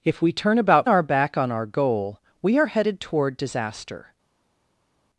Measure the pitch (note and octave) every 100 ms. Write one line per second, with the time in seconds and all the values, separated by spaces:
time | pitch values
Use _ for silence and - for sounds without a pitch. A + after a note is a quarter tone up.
0 | E3 - E3+ - G#3 A3+ G3 D3+ A#3+ F#3+
1 | D#3 C#3 C#3+ - B2+ A2+ A2 D3 C#3 G#2+
2 | G2 G#2+ _ _ F#3 C4 C#4+ A3 G#3+ F#3+
3 | - D#3 C#3 C3 C3+ C3 A2 - - G2+
4 | - _ _ _ _ _ _ _ _ _
5 | _